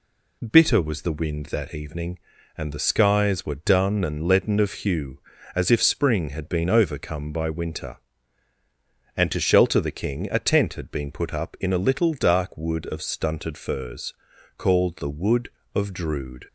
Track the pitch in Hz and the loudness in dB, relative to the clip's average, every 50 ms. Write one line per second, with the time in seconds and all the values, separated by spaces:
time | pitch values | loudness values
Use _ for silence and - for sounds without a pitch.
0 | _ _ _ _ _ _ _ _ 120 110 - 160 165 - 123 98 80 76 78 - | _ _ _ _ _ _ _ _ -10 6 6 6 8 8 2 2 2 0 -6 -4
1 | - 87 78 73 82 78 73 73 73 - - 76 71 - - 76 76 71 78 85 | -2 -4 -2 -2 -2 -2 -2 -4 -6 -4 -4 -6 -6 -6 -8 -8 -8 -8 -6 -6
2 | 85 87 87 - _ _ _ _ _ _ _ - 78 76 69 71 - - - - | -6 -6 -6 -10 _ _ _ _ _ _ _ -8 -6 -6 -4 -4 -4 -2 0 2
3 | 107 101 104 104 104 104 98 87 - - 71 69 _ - 95 92 95 98 104 104 | 2 4 4 2 2 0 0 -2 -4 -6 -8 -4 _ 4 4 4 4 2 0 0
4 | 92 76 76 76 78 87 92 95 - 104 104 104 104 98 - - - 104 90 80 | 0 0 -2 -2 2 4 4 4 4 2 2 2 2 0 -2 -4 -2 0 0 0
5 | 71 67 65 - _ - - - - - - 92 90 - 120 - - - - _ | -2 -6 -10 -14 _ -20 -20 -20 -20 -6 -2 -2 4 4 4 4 4 -2 0 _
6 | 143 135 117 95 82 69 69 76 76 - 87 82 85 87 101 117 104 76 76 69 | 2 2 2 2 0 -2 -4 -6 -4 -2 -2 0 2 4 4 4 4 2 -2 -8
7 | - - 80 73 73 76 76 80 80 80 78 80 85 82 78 - - 62 60 _ | -6 -8 -6 -6 -6 -4 -4 -2 -2 -2 -2 -4 -4 -4 -6 -6 -10 -10 -12 _
8 | _ _ _ _ _ _ _ _ _ _ _ _ _ _ _ _ _ _ _ _ | _ _ _ _ _ _ _ _ _ _ _ _ _ _ _ _ _ _ _ _
9 | _ _ _ - 90 80 - 87 - - - 101 123 - - 107 78 78 - - | _ _ _ 0 0 0 0 -2 2 6 6 6 6 6 4 0 0 0 -4 -4
10 | - 76 67 73 92 - - 113 _ - 156 156 117 85 - - 69 - - 76 | -6 -4 -4 -4 -4 -4 -4 -4 _ 2 2 2 2 0 -2 -8 -10 -6 -6 -6
11 | 73 71 - - 87 - - 76 82 - - - - 92 92 90 95 123 135 - | -6 -6 -4 -4 -4 -4 -2 -4 -4 -6 -6 -4 -2 0 0 2 2 0 0 2
12 | 175 165 156 - - 87 87 92 90 - - - 80 82 80 82 82 - 80 78 | 0 -2 0 2 2 4 4 2 0 -4 -8 -6 -2 -2 -2 -2 -4 -6 -8 -6
13 | - - - - - 80 80 80 - 82 76 - - - 73 67 65 62 57 - | -6 -8 -6 -2 -2 -2 -2 -2 -6 -8 -8 -6 -6 -6 -4 -4 -6 -8 -10 -10
14 | - - - _ _ _ _ - - _ _ - - 95 92 90 92 90 80 - | -12 -12 -12 _ _ _ _ -20 -20 _ _ -2 2 2 4 4 2 0 -2 -4
15 | 80 73 71 76 87 104 117 123 120 - _ _ _ _ _ 104 101 98 92 - | -6 -6 -4 -2 0 2 2 0 0 -6 _ _ _ _ _ -4 -2 -2 -6 -4
16 | 87 78 76 71 67 64 64 62 - - | -4 -2 -2 -2 -4 -8 -12 -14 -16 -18